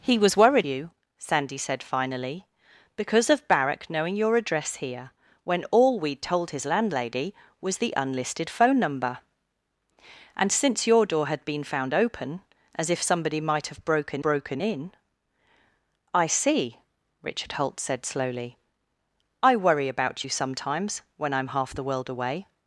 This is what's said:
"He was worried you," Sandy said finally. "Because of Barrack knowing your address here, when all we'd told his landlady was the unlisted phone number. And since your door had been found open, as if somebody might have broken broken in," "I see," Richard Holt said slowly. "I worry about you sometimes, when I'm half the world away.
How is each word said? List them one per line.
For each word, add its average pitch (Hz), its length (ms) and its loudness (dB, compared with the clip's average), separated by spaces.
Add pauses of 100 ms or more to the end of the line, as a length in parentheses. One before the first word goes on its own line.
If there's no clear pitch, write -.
"He 247 140 2
was 202 180 4
worried 220 320 6
you," 143 280 -6 (260)
Sandy 139 400 -2
said 131 240 -4
finally. 131 640 -4 (500)
"Because 214 320 2
of 302 200 2
Barrack 143 420 2
knowing 165 260 -2
your 220 200 2
address 175 400 -2
here, 127 340 -10 (320)
when 175 300 -2
all 247 260 6
we'd 147 240 -2
told 175 300 -2
his 139 120 -6
landlady 147 720 -2 (260)
was 185 180 -4
the 233 180 -2
unlisted 135 560 -4
phone 262 260 4
number. 131 400 -2 (1160)
And 196 160 2
since 254 340 0
your 226 220 6
door 156 180 0
had 147 180 -4
been 147 200 -4
found 135 280 -2
open, 170 500 -2 (340)
as 160 120 -2
if 175 140 0
somebody 156 380 0
might 151 280 -2
have - 160 -14
broken 151 380 0
broken 143 400 -2
in," 180 320 -4 (1200)
"I 175 140 4
see," 202 540 0 (400)
Richard - 320 -10
Holt 139 260 -2
said 127 260 -6
slowly. 123 520 -6 (840)
"I 254 140 6
worry 165 320 2
about 131 380 -2
you 135 80 -8
sometimes, 143 720 -4 (140)
when 147 180 -2
I'm 131 140 -2
half 131 260 -2
the 143 80 -6
world 131 260 -4
away. 131 380 -6 (200)